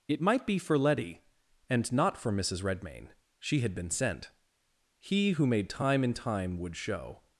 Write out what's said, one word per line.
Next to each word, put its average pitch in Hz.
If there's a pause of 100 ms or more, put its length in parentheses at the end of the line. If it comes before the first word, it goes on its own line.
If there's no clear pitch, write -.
It 143
might 226
be 202
for 160
Letty, 131 (480)
and 120
not 147
for 113
Missus 95
Redmain, 90 (280)
she -
had 113
been 87
sent. 101 (680)
He 202
who 147
made 107
time 135
in 120
time 92
would 85
show. 73 (180)